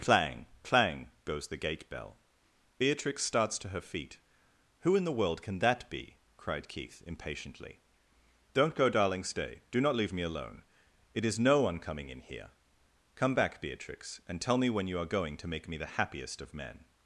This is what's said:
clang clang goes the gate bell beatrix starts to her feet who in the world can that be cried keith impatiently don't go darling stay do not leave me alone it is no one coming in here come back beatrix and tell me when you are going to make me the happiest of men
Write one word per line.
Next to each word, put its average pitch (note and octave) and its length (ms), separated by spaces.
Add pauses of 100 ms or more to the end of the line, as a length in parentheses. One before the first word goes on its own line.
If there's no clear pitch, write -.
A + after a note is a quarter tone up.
clang D#2 460 (160)
clang E2 480 (140)
goes D2+ 220
the D#2+ 100
gate D#2+ 300
bell A1 300 (640)
beatrix C#3+ 440
starts - 360
to G2+ 100
her F#2 120
feet - 380 (600)
who F3+ 160
in G3 80
the E3 80
world F#2+ 320
can G2 160
that A#2+ 320
be C2 260 (200)
cried D2+ 300
keith - 380
impatiently - 760 (760)
don't D3+ 180
go C3+ 160
darling G2 340
stay C#2 460
do A#2+ 100
not C#3 160
leave G#2 160
me F2+ 120
alone C#2 400 (500)
it G#2+ 100
is G#2+ 140
no C3+ 240
one F2 160
coming D2+ 320
in B1+ 120
here G#1+ 280 (640)
come C3 220
back G#2+ 260
beatrix - 680
and F2 140
tell B2 160
me B2+ 140
when G2+ 160
you F#2 100
are F2 80
going E2 320
to - 100
make D#2+ 200
me E2 100
the D2+ 80
happiest - 560
of C2+ 100
men D2 340 (200)